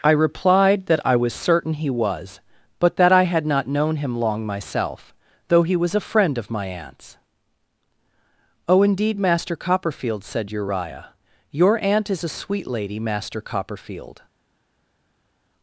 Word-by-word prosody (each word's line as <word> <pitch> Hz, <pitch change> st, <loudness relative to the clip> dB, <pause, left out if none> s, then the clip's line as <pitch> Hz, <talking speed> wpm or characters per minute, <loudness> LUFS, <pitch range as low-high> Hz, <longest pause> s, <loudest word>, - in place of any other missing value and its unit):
I 150 Hz, -, +6 dB
replied 190 Hz, +5 st, +3 dB
that 160 Hz, -, +3 dB
I 130 Hz, -, +4 dB
was 120 Hz, -1 st, +1 dB
certain 170 Hz, -2 st, +1 dB
he 150 Hz, -1 st, -4 dB
was; 95 Hz, -, -3 dB, 0.4 s
but 175 Hz, 0 st, +3 dB
that 180 Hz, 0 st, +6 dB
I 185 Hz, 0 st, +8 dB
had 170 Hz, -3 st, 0 dB
not 140 Hz, -4 st, 0 dB
known 150 Hz, +3 st, 0 dB
him 135 Hz, -5 st, -4 dB
long 110 Hz, -2 st, -1 dB
myself, 100 Hz, -2 st, -5 dB, 0.4 s
though 170 Hz, 0 st, +6 dB
he 180 Hz, +2 st, 0 dB
was 175 Hz, +1 st, 0 dB
a 210 Hz, -, -1 dB
friend 190 Hz, -, +2 dB
of 110 Hz, -3 st, -6 dB
my 105 Hz, -4 st, -4 dB
aunt's. 85 Hz, -7 st, -13 dB, 1.5 s
'Oh, 185 Hz, +2 st, +6 dB
indeed, 200 Hz, +1 st, +1 dB
Master 170 Hz, -2 st, 0 dB
Copperfield,' 155 Hz, -, -2 dB
said 110 Hz, -2 st, -6 dB
Uriah. 100 Hz, -5 st, -6 dB, 0.4 s
'Your 190 Hz, +9 st, +3 dB
aunt 205 Hz, +1 st, +1 dB
is 190 Hz, -4 st, -3 dB
a 170 Hz, -, -3 dB
sweet 200 Hz, +5 st, -6 dB
lady, 105 Hz, -3 st, -5 dB
Master 105 Hz, -2 st, -4 dB
Copperfield! -, -, -9 dB
155 Hz, 150 wpm, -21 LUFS, 110-185 Hz, 1.5 s, I